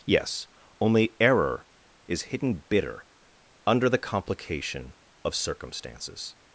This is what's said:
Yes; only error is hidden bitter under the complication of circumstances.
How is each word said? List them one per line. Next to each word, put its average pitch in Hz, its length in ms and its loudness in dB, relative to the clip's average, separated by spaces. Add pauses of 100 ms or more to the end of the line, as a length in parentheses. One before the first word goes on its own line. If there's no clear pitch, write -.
Yes; - 420 0 (320)
only 110 400 4
error 101 460 4 (420)
is - 240 -4
hidden 110 380 -2
bitter 71 360 0 (600)
under 120 220 4
the 123 100 4
complication 71 960 -6 (300)
of - 100 0
circumstances. - 1000 -8 (200)